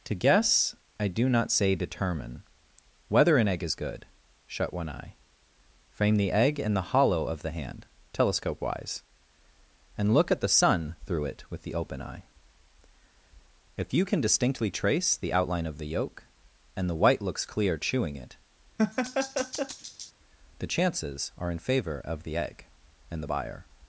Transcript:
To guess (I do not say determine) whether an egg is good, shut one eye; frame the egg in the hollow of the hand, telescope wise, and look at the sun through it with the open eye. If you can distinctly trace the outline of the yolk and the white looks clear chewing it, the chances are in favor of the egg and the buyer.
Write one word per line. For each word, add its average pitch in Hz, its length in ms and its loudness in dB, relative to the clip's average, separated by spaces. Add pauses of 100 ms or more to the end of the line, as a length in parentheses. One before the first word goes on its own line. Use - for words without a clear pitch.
To 104 100 -2
guess 143 600 2 (240)
(I 104 80 2
do 107 220 2
not 120 220 2
say 98 240 2
determine) 78 680 -4 (640)
whether 143 300 6
an 110 100 4
egg 92 160 0
is 80 120 -2
good, 67 320 -6 (420)
shut - 260 -4
one 85 140 -4
eye; - 300 -10 (720)
frame 107 260 2
the 101 160 2
egg 127 260 4
in 107 160 0
the 95 220 0
hollow 95 320 4
of 80 140 -4
the 78 100 -4
hand, 71 340 -8 (280)
telescope 95 480 0
wise, 50 420 -6 (920)
and 107 160 4
look 156 180 4
at - 80 0
the 98 80 0
sun 87 480 2 (100)
through 78 200 0
it - 260 -6
with 80 120 -10
the - 120 -6
open 78 260 -4
eye. 69 220 -12 (1500)
If - 180 -4
you 180 120 4
can 180 180 0
distinctly 117 480 2
trace 131 460 0
the - 180 -4
outline 85 320 0
of 76 140 -6
the 76 80 -6
yolk 90 360 -4 (520)
and 90 120 -2
the 85 140 0
white 123 200 4
looks 95 220 -4
clear 98 320 2
chewing 80 400 -2
it, 65 220 -14 (2250)
the 76 80 -4
chances 78 720 -2
are 87 120 -2
in 85 80 -2
favor 87 460 0
of 78 180 -4
the 78 160 -4
egg - 300 -6 (420)
and 78 120 -4
the 71 60 -6
buyer. 60 440 -6 (180)